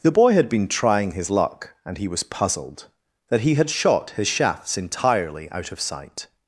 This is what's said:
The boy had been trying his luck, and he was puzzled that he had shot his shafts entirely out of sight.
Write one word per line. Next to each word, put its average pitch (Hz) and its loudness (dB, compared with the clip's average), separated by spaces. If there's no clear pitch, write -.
The 160 4
boy 226 6
had 156 4
been 104 0
trying 104 2
his 85 -6
luck, - 0
and 90 -8
he 98 -4
was 87 -6
puzzled 71 -4
that 117 2
he 147 2
had 151 2
shot - 0
his 107 -2
shafts - -2
entirely 90 -2
out 90 -8
of - -12
sight. - -10